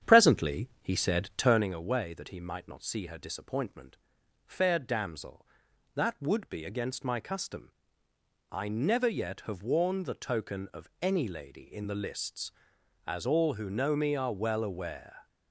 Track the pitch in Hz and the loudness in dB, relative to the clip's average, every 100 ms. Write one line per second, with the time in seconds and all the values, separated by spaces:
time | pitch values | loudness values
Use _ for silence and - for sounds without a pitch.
0 | - 233 214 101 78 71 123 - - - | 10 10 10 6 2 -2 -6 -8 -2 0
1 | - 87 - - 131 113 101 85 87 127 | 2 2 0 2 6 6 4 -2 -2 -2
2 | 87 85 76 90 87 87 - - - 113 | -2 -8 -10 -10 -8 -8 -10 -12 -6 -6
3 | 87 82 - - - 135 120 - 65 - | -6 -10 -10 -10 -4 -4 -4 -8 -18 -20
4 | _ _ _ _ _ - 185 170 127 117 | _ _ _ _ _ 0 2 2 0 -2
5 | 98 78 69 69 _ _ _ _ _ 131 | -2 -6 -12 -16 _ _ _ _ _ -2
6 | 180 - 139 214 - 85 80 113 120 - | -2 -2 0 0 -2 -8 -6 -4 -4 -4
7 | 131 120 - 196 - 82 - _ _ _ | -2 -4 -4 -8 -6 -10 -14 _ _ _
8 | _ _ _ _ _ 90 104 107 151 233 | _ _ _ _ _ -6 -2 0 0 2
9 | 240 156 90 98 - 92 104 156 180 190 | 0 0 -4 -6 -8 -6 0 2 2 -2
10 | 160 110 - 120 - 98 98 82 - _ | -4 -6 -2 -2 -2 -6 -6 -12 -16 _
11 | 185 190 113 80 69 - 69 104 101 101 | 0 0 0 -4 -10 -16 -12 -8 -4 -4
12 | 101 - - - - _ _ _ _ _ | -4 -6 -10 -8 -12 _ _ _ _ _
13 | - 87 120 160 160 110 101 104 139 147 | -6 -4 2 2 2 0 -4 0 0 2
14 | 147 143 127 98 113 110 107 87 87 69 | 0 0 -2 0 0 0 -2 -2 -6 -6
15 | - - - _ _ | -14 -20 -20 _ _